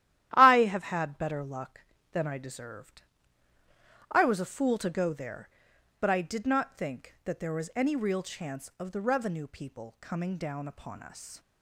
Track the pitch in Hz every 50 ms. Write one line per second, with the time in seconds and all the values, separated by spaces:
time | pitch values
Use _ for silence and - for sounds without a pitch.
0 | _ _ _ _ _ _ - - 262 254 254 247 233 202 185 208 - - 185 170
1 | 160 147 143 - 165 151 151 143 143 135 139 131 131 - _ - _ _ _ _
2 | _ _ _ - 151 151 139 135 131 131 - - 120 117 113 104 - - _ -
3 | _ _ _ _ _ _ _ _ _ _ _ _ _ _ _ _ _ _ - -
4 | - _ - 339 381 262 214 175 185 - - - 277 254 233 208 - 180 165 190
5 | 180 170 156 143 135 120 - - 214 - _ _ _ _ _ _ _ _ _ _
6 | - 196 190 185 175 - 220 226 214 254 269 269 254 - _ - 185 143 127 120
7 | - - - _ _ 185 175 - 175 165 160 160 160 175 - 247 254 294 302 269
8 | 214 202 185 185 180 - - - 175 147 135 135 - - _ - 185 185 180 202
9 | 196 240 269 269 226 214 170 160 147 - - - 147 135 _ 113 110 113 _ _
10 | - - 175 170 175 180 190 165 165 147 143 143 143 143 - - - 131 - 98
11 | - - - - - - - - _ _ _ _